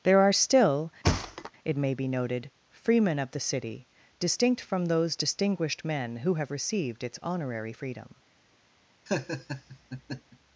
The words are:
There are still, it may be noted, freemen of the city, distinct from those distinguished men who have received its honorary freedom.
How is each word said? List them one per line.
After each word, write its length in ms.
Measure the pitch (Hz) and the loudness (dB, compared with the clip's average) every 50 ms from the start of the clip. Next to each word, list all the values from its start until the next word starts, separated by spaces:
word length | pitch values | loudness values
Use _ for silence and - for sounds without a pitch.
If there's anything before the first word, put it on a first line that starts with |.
| _ | _
There 160 | 185 190 196 | 6 6 8
are 140 | 196 202 196 | 6 6 4
still, 580 | - - - - 262 233 160 139 147 160 165 _ - - - - - - - - - - - _ - _ | 2 2 6 6 6 6 6 4 2 -2 -6 _ 0 0 0 0 0 -4 -12 -16 -16 -18 -18 _ -8 _
it 120 | 160 147 | -2 0
may 180 | 139 143 135 135 | 0 0 0 0
be 120 | 127 135 | -2 -2
noted, 440 | 131 131 127 123 117 123 123 123 139 _ _ _ _ | -2 0 -2 -2 -2 -2 -4 -6 -10 _ _ _ _
freemen 460 | _ - _ - 233 233 220 190 156 | _ -4 _ 4 4 6 4 4 2
of 140 | 143 135 123 | 0 -4 -4
the 80 | - 139 | -6 -6
city, 480 | - - - 127 - 113 110 127 127 _ _ _ _ _ _ _ | -4 -4 -4 -4 -4 -6 -10 -10 -14 _ _ _ _ _ _ _
distinct 420 | 175 170 - - 240 247 247 - | -2 -2 0 2 2 2 2 0
from 240 | - - 196 185 175 | -2 -4 -2 -2 0
those 300 | 165 165 165 165 165 - | 2 2 2 2 0 -2
distinguished 680 | - 156 - - - 196 202 196 165 165 143 - - - | -4 -4 -4 -2 0 0 0 0 0 -2 -4 -4 -6 -4
men 340 | 160 156 143 123 117 117 | -4 -4 -2 -4 -6 -6
who 180 | 117 123 180 185 | -4 -2 0 0
have 180 | 156 147 - | 0 -2 -4
received 540 | 143 139 - - 220 208 156 123 110 _ - | -4 -6 -4 -4 -2 -2 -2 -2 -4 _ -8
its 160 | 120 - - | -8 -8 -8
honorary 500 | - 170 180 180 151 127 117 110 110 110 | -6 -4 -4 -4 -4 -4 -4 -6 -6 -8
freedom. 440 | 117 - 143 131 123 110 107 - - _ _ _ _ _ _ _ _ _ _ _ _ _ _ _ _ _ _ - 202 147 135 - 165 - - - 143 135 _ _ 135 - _ _ 131 131 _ _ 123 - _ _ - _ _ _ _ | -8 -8 -8 -8 -8 -10 -12 -16 -20 _ _ _ _ _ _ _ _ _ _ _ _ _ _ _ _ _ _ -2 -2 -2 -2 -6 -8 -8 -8 -10 -12 -12 _ _ -20 -20 _ _ -14 -14 _ _ -12 -12 _ _ -20 _ _ _ _